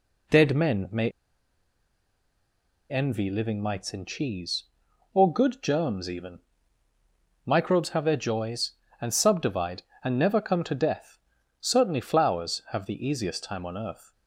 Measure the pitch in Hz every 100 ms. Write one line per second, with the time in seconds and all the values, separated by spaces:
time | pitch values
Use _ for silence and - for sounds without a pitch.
0 | _ _ _ 151 147 135 160 104 90 110
1 | 113 - _ _ _ _ _ _ _ _
2 | _ _ _ _ _ _ _ _ _ 135
3 | 139 107 98 101 113 104 104 98 - 101
4 | 92 - 143 95 87 - - _ _ _
5 | _ 196 190 147 269 - - 147 160 95
6 | 90 87 90 87 _ _ _ _ _ _
7 | _ _ _ _ - 156 - 185 160 175
8 | 151 147 120 113 110 120 - _ _ _
9 | 120 - 214 185 131 95 87 90 _ -
10 | 131 127 180 220 214 180 160 135 151 107
11 | - _ _ _ _ _ - 254 220 147
12 | - 156 143 87 85 - - 110 98 104
13 | 123 143 98 - - 95 90 92 110 -
14 | - _